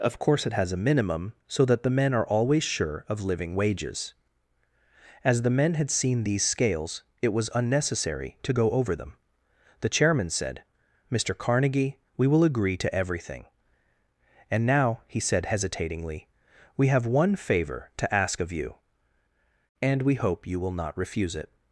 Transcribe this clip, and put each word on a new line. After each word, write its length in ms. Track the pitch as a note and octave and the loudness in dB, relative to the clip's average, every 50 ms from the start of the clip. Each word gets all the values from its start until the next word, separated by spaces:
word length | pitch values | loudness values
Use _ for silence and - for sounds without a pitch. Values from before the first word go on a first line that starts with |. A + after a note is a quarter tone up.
Of 160 | G2+ A#2 - | -2 -2 -4
course 300 | - - D3+ D3 C#3+ - | 0 2 2 2 2 0
it 60 | A#2 A2 | -2 0
has 200 | G2+ F#2+ F2+ F#2 | 0 0 0 -2
a 100 | F2+ G2+ | -2 0
minimum, 500 | C3+ D3+ C#3 G#2+ F2+ E2 D#2+ F2 G#2 - _ _ | 2 2 2 2 0 -2 -4 -6 -10 -12 _ _
so 160 | _ - - C3+ | _ 0 0 4
that 200 | B2 B2 A#2 - | 4 2 2 2
the 60 | B2+ | 0
men 200 | B2+ C3+ C#3 C#3 B2+ | 0 2 0 2 2
are 100 | A2+ - | 0 0
always 380 | - G#2+ G#2+ A#2 B2+ D3 D#3+ D#3 | 2 0 0 2 2 2 0 0
sure 420 | - - - F2+ D2+ D2+ D2+ - | -2 -2 -2 -2 -4 -4 -10 -6
of 140 | - G#2 G#2 | -8 -6 -4
living 320 | G2 F#2+ F2+ F2 F2+ E2 F2+ | -2 -2 -2 -2 -4 -4 -2
wages. 640 | F#2+ G#2 G#2+ G2+ E2 D#2 B1 - - - - _ _ _ _ _ _ _ _ _ _ _ _ _ _ _ _ _ _ - - - - _ | 0 0 0 0 -2 -4 -8 -8 -8 -10 -10 _ _ _ _ _ _ _ _ _ _ _ _ _ _ _ _ _ _ -20 -20 -20 -2 _
As 200 | C3+ B2 A#2+ A#2 | 0 2 2 2
the 80 | B2 | 2
men 240 | B2 C3+ C#3+ E3 F3 | 2 4 2 2 2
had 160 | D3+ D3+ C3+ | 0 -2 -2
seen 320 | - - - B2+ B2+ A#2+ A2 | -2 -2 0 0 0 0 0
these 200 | G#2 G2+ G2 - | -2 0 0 0
scales, 600 | - - - B2+ G#2+ F2 D#2 D#2 E2+ - - _ _ _ _ | -2 0 0 0 0 0 -2 -4 -8 -10 -12 _ _ _ _
it 100 | - A#2 | -2 0
was 200 | F#2+ A2+ A2 - - | 0 0 -2 0 -2
unnecessary 800 | A#2+ A#2+ A#2 C3 D3 D3 - - - - E2 D2+ C2+ C2+ C2 - _ | -2 0 2 0 0 0 -2 -4 -2 -4 -4 -4 -6 -8 -10 -12 _
to 120 | - - | -6 -2
go 180 | C3 B2 A2+ A2 | 0 2 2 2
over 260 | - C3 B2+ G2 E2+ | 2 2 0 0 -2
them. 220 | C#2 B1 C#2 - _ _ _ _ _ _ _ _ _ _ _ _ _ | -4 -4 -14 -16 _ _ _ _ _ _ _ _ _ _ _ _ _
The 80 | - A2 | -4 -2
chairman 400 | - - D3+ D#3+ E3 C3 F#2 E2 | 2 4 4 4 4 2 0 -2
said: 340 | - - D2 C2 B1+ B1 - _ _ _ _ _ _ _ _ _ | -4 -4 -4 -6 -8 -10 -16 _ _ _ _ _ _ _ _ _
"Mister 240 | A#2+ A2 - - - | -2 -2 -2 -2 -4
Carnegie, 640 | - - - A#2+ B2+ C#3 C#3 C3 C#3 C3+ C3+ - _ _ _ _ | -2 0 2 2 4 2 2 2 0 0 0 -4 _ _ _ _
we 120 | - B2+ | 0 2
will 180 | C#3 D3 D#3+ E3+ | 4 6 6 6
agree 320 | E3 C3+ A#2 G2+ F#2+ F#2 | 4 4 2 2 2 0
to 180 | F2+ - - - | 0 -2 0 0
everything. 520 | F#2 F#2+ F2+ F2+ E2 - - C2+ B1 - _ _ _ _ _ _ _ _ _ _ _ _ _ _ _ _ _ _ _ - _ | 0 0 0 -4 -6 -6 -10 -12 -14 -14 _ _ _ _ _ _ _ _ _ _ _ _ _ _ _ _ _ _ _ -6 _
And 160 | G#2 A2 A#2 | 0 2 2
now," 360 | A#2+ C3+ C#3+ C3+ A#2 A#2 - _ | 4 4 4 4 2 0 -2 _
he 140 | _ - A2+ | _ -6 -4
said 320 | - - A2 F#2 E2+ - | -2 0 0 0 0 0
hesitatingly, 760 | A2 G2+ G2 F#2 - - E2+ D#2 E2 D#2+ E2 D#2+ D#2 D2+ - _ _ _ _ _ _ - - _ _ | -2 -2 -2 -4 -4 -4 -6 -6 -6 -8 -8 -8 -8 -10 -14 _ _ _ _ _ _ -20 -20 _ _
"we 100 | - C#3 | 0 2
have 180 | C3 C#3 B2+ A#2 | 4 4 2 2
one 300 | A#2 A#2+ C#3 E3 G3 G3+ | 2 2 4 4 2 0
favor 540 | - - - A2+ F2 D#2+ C#2 B1+ A#1+ - - _ | -2 0 0 0 0 0 -2 -6 -10 -12 -14 _
to 160 | - - - G#2 | -6 -4 0 0
ask 280 | G2+ F#2+ - - - | 0 0 -2 -2 -6
of 120 | F2+ E2+ | -6 -6
you, 240 | F2+ D#2 C#2 A1+ - _ _ _ _ _ _ _ _ _ _ _ _ _ _ _ _ _ _ _ _ _ | -4 -6 -6 -8 -10 _ _ _ _ _ _ _ _ _ _ _ _ _ _ _ _ _ _ _ _ _
and 220 | B2+ C3+ C3+ C3+ C3 | -2 0 0 2 2
we 100 | C#3 C#3 | 2 2
hope 320 | B2 - G2 E2+ - - | 2 2 0 0 -2 -4
you 140 | F2+ F2+ F2+ | -6 -4 -2
will 180 | F2+ F#2+ F2+ | -2 -2 -2
not 180 | F2 E2 D2+ - | -4 -4 -4 -4
refuse 380 | F#2 F#2 - - A2 G2 E2+ D#2 | -6 -6 -4 -2 -2 -2 -2 -2
it." 160 | D#2 D2+ _ _ _ _ _ | -6 -10 _ _ _ _ _